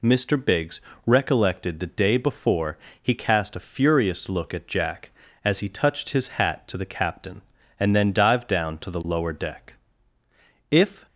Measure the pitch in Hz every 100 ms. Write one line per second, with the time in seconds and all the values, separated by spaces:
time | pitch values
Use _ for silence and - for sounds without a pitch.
0 | 117 127 - 143 127 87 80 - - -
1 | - 127 139 131 98 87 92 80 87 -
2 | 101 123 139 - 123 87 78 - - -
3 | - 120 - 107 98 104 - - 143 151
4 | 101 85 - 92 82 87 - 92 82 82
5 | - _ - _ 104 98 101 - 147 -
6 | - 139 - - 92 80 - 92 95 -
7 | 87 - 92 90 _ _ _ _ 101 104
8 | 101 98 104 123 - 90 80 78 - 85
9 | 82 85 82 76 80 - - - _ _
10 | _ _ _ _ _ _ _ 156 202 -
11 | -